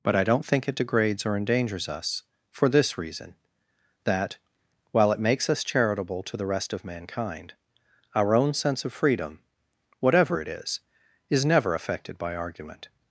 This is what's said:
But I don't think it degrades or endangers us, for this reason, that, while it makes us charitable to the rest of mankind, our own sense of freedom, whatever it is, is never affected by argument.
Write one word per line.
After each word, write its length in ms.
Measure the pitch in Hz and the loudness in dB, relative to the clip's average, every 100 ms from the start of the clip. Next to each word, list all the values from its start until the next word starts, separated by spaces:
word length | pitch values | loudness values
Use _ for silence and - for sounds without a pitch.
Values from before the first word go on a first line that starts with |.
But 120 | - | 2
I 80 | 98 | 2
don't 220 | 95 127 | 2 2
think 220 | - 139 127 | 2 0 0
it 80 | |
degrades 500 | 127 123 117 107 101 | -4 0 2 2 0
or 120 | 110 101 | -2 0
endangers 500 | 104 123 120 95 - | 2 0 0 -4 -6
us, 360 | 76 - - _ _ _ | -6 -6 -8 _ _ _
for 200 | - 139 | 0 4
this 280 | 143 - - | 4 2 -4
reason, 380 | 82 - 85 - _ _ _ _ _ _ | -8 -10 -16 -18 _ _ _ _ _ _
that, 340 | - 92 98 - _ _ _ _ _ | -2 0 -2 -8 _ _ _ _ _
while 200 | 117 104 | 4 4
it 80 | 104 | 4
makes 300 | 110 131 - | 2 2 0
us 140 | 151 | -2
charitable 600 | - 135 113 101 87 92 | 0 0 2 0 -4 -6
to 140 | - 107 | -6 -6
the 80 | |
rest 280 | 98 98 - | -2 -2 -4
of 100 | 95 | -8
mankind, 720 | 90 85 87 - 110 80 87 - _ _ _ _ _ | -8 -12 -10 -6 -6 -8 -14 -20 _ _ _ _ _
our 200 | 110 104 | 0 4
own 180 | 113 143 | 4 4
sense 300 | 143 147 131 | 0 -2 -2
of 100 | 127 | -6
freedom, 460 | - 151 107 78 78 _ _ _ _ _ _ | 0 2 2 -4 -10 _ _ _ _ _ _
whatever 420 | 127 170 175 82 | 4 4 4 0
it 60 | 78 | -6
is, 320 | 82 - - _ _ _ _ _ | -8 -8 -10 _ _ _ _ _
is 160 | 139 | 0
never 300 | 143 165 101 | 4 4 4
affected 420 | 82 - 87 - 90 | -2 -2 -6 -8 -8
by 180 | 85 | -6
argument. 540 | 85 85 85 78 - - _ _ | -4 -6 -8 -16 -16 -20 _ _